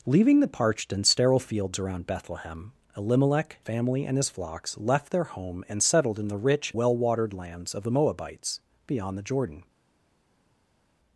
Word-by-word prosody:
Leaving 220 - +7
the 280 - +5
parched 110 - -1
and 100 0 -3
sterile 130 +3 +7
fields 100 -6 -4
around 95 -3 -6
Bethlehem, 80 +7 -9 0.2
Elimelech, 135 +8 +1
family 125 +5 -2
and 130 - -2
his 135 0 +2
flocks, 85 -2 -8
left 135 +7 0
their 175 -3 +1
home 90 -3 -11
and 105 +1 +1
settled 125 - +4
in 105 -1 -5
the 100 - -5
rich 140 +6 +1
well 120 +1 +3
watered 115 -3 0
lands 90 -1 -9
of 100 - -7
the 115 +2 -4
Moabites, 145 +4 -1 0.3
beyond 95 0 -4
the 100 - -10
Jordan. 120 - -4
110 Hz, 160 wpm, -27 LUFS, 95-135 Hz, 0.3 s, Leaving